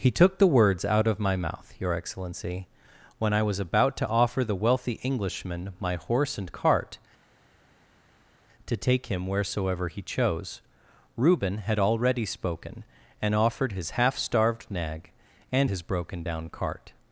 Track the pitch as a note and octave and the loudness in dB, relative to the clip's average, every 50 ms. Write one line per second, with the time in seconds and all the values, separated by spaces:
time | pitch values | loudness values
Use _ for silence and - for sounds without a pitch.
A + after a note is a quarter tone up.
0 | - C3 - - F3 F#3+ - - G3+ F3+ D3 B2 G#2+ G2+ F#2+ F2+ - F#2+ G#2 G#2+ | 4 2 6 6 6 6 6 4 4 6 6 6 6 6 4 2 0 0 2 2
1 | G#2+ A2+ G2+ G2 G#2+ G2 F#2+ F#2+ E2+ D#2+ - - - - - - F#2+ F2+ E2+ F2 | 2 2 0 0 0 0 0 0 -2 -4 -6 -8 -16 -20 -10 -6 -2 -2 -2 -2
2 | - - - G2 F#2 F2+ F2+ - - F2+ F2+ F#2 F2+ _ _ _ _ - - - | -4 -8 -10 -8 -8 -8 -8 -8 -6 -6 -6 -6 -8 _ _ _ _ -20 -20 -20
3 | - - _ _ A2 G#2+ G#2 G#2+ A2 G#2+ G2 F#2+ G2 F2 - G#2+ A#2+ C#3 C3+ - | -20 -20 _ _ -2 0 2 2 0 0 -2 -2 -4 0 2 2 2 2 2 -2
4 | C3+ - A2 A#2 A#2+ A#2 - C3 B2 G#2+ G2+ F2+ G2+ A2+ B2+ C3 - B2+ A2 - | -4 0 2 2 2 2 2 -2 -2 0 -2 0 2 2 2 2 0 -4 -6 -4
5 | - C3 C3+ A#2+ G2+ F2+ - - - F#2 F2 F2 F2+ G2 F2+ - F#2+ F2+ F2+ E2+ | -4 -2 -2 0 -2 -2 -4 -6 -6 -6 -6 -6 -6 -8 -8 -4 -4 -4 -4 -4
6 | - - A#2 C3 D3 - - - F#2+ F2+ - - - E3 B2+ F2+ F2 - - - | -2 -2 0 0 0 -2 -4 -8 -8 -8 -10 -2 2 2 2 2 0 -6 -16 -20
7 | _ _ _ _ _ _ _ _ _ _ _ _ _ _ _ _ _ _ _ _ | _ _ _ _ _ _ _ _ _ _ _ _ _ _ _ _ _ _ _ _
8 | _ _ _ _ _ _ _ _ _ _ _ _ - - A#2+ G#2 - B2+ B2+ B2+ | _ _ _ _ _ _ _ _ _ _ _ _ -6 -6 -6 -2 2 0 0 0
9 | - - G2 F2+ F#2 F#2+ F#2+ G2 G2 - - G#2+ F#2+ F#2 F#2 F2 F2+ E2+ - G2+ | 0 -4 -4 -2 -2 -2 0 -2 -2 -2 -2 -2 0 0 0 0 -2 -4 -4 -8
10 | - - - - B2 G#2+ E2+ D#2+ F#2+ - - - _ _ _ _ _ _ _ _ | -10 -6 -2 0 0 0 0 -2 -6 -10 -14 -16 _ _ _ _ _ _ _ _
11 | _ _ _ - B2 E3 F#3 B2+ G#2 F#2 F#2+ G#2+ F#2 A2 A2 G#2 G2 G#2 A2+ A2 | _ _ _ 2 4 4 4 4 2 -2 -2 -2 -2 -2 2 2 2 2 2 2
12 | A#2+ B2+ B2+ B2 A2 - - - - F2+ E2 - - F#2 F2 - - _ _ - | 2 0 0 0 -4 -4 -6 -4 -4 -4 -4 -4 -8 -12 -12 -12 -16 _ _ -20
13 | - _ _ _ - G#2 G#2+ G#2+ A2 A2+ - - C#3 A#2+ G2+ F#2+ E2 - - - | -20 _ _ _ -2 0 2 4 2 2 2 0 -4 -4 -2 -6 -6 -6 -2 2
14 | A#2+ C3 - - - - - A2+ A2 A#2 A2+ - - - G2 F2+ E2 D#2 D#2 D#2+ | 2 2 2 -2 -6 0 2 2 2 2 0 -2 -8 -6 -4 -4 -2 -2 -4 -8
15 | - - _ _ _ _ _ _ _ _ - C3 C#3 B2+ G2+ F2 F2 - F#2+ F2 | -10 -16 _ _ _ _ _ _ _ _ 0 0 0 0 0 -4 -2 -2 -2 -2
16 | E2+ - - F2 E2 F2 E2 D#2+ D#2+ E2 - - F#2 D#2+ - - _ - - _ | -2 -4 -6 -6 -4 -4 -4 -4 -6 -8 -6 -4 -4 -4 -4 -6 _ -20 -20 _
17 | _ _ | _ _